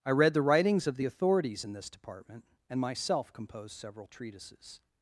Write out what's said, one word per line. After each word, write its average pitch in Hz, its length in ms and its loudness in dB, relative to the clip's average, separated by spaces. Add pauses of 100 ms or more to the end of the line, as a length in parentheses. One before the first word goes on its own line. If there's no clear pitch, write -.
I 135 60 -4
read 151 240 6
the 151 80 4
writings 165 460 4
of 131 100 -2
the 135 80 -2
authorities 135 600 0
in 101 100 -8
this 101 160 -10
department 98 540 -16 (260)
and 127 100 -2
myself 131 540 -2
composed 107 420 -12
several 104 300 -14
treatises. - 760 -16 (220)